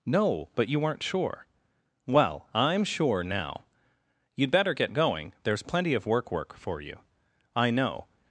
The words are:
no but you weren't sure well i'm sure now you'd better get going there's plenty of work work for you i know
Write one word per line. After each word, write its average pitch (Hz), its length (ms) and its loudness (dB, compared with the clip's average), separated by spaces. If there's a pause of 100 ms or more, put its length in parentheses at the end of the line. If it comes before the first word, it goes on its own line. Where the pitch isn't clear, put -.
no 131 500 0
but 113 120 2
you 143 120 0
weren't 151 240 -2
sure - 420 -4 (600)
well 123 480 2
i'm 156 280 2
sure 117 400 0
now 90 420 -4 (680)
you'd 135 140 2
better 185 240 2
get 101 200 -2
going 107 400 0 (100)
there's 107 180 0
plenty 175 320 -2
of 107 140 -2
work 117 240 0
work 80 260 -6
for 82 240 -8
you 73 200 -14 (540)
i 120 140 2
know 117 380 -2 (240)